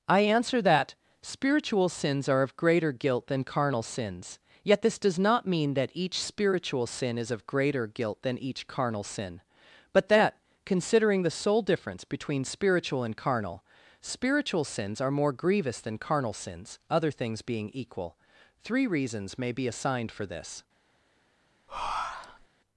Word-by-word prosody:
I 185 +4 +7
answer 230 +4 +4
that, 195 - +5 0.3
Spiritual 265 -9 +2
sins 140 -5 -2
are 135 -2 +4
of 135 -4 -1
greater 165 -2 +4
guilt 125 -1 -1
than 135 -2 -1
carnal 140 -4 0
sins: 100 -7 -8 0.2
yet 205 0 +5
this 225 0 +2
does 195 -3 +1
not 225 +4 +4
mean 155 -7 0
that 130 -4 0
each 180 +2 -2
spiritual 180 - 0
sin 120 +1 -3
is 115 - -5
of 115 -6 -5
greater 140 -3 +1
guilt 110 0 -6
than 125 -2 -2
each 130 0 -7
carnal 120 -6 -3
sin; 90 -2 -8 0.5
but 190 -1 +5
that, 210 -2 +6 0.3
considering 205 +1 +4
the 165 - +2
sole 205 +9 +2
difference 105 - -2
between 140 -1 -4
spiritual 170 -2 +1
and 110 -2 -5
carnal, 115 - -2 0.4
spiritual 255 - 0
sins 105 -5 -6
are 130 0 0
more 145 +1 +2
grievous 185 +9 0
than 110 -3 -8
carnal 140 -9 -1
sins, 95 +2 -12
other 160 0 +2
things 110 -6 -6
being 110 -3 -5
equal. 115 - -9 0.4
Three 260 +4 0
reasons 115 - -3
may 125 -1 -2
be 130 0 -3
assigned 120 -1 -3
for - - -7
this. - - -11
140 Hz, 155 wpm, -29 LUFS, 120-190 Hz, 0.5 s, I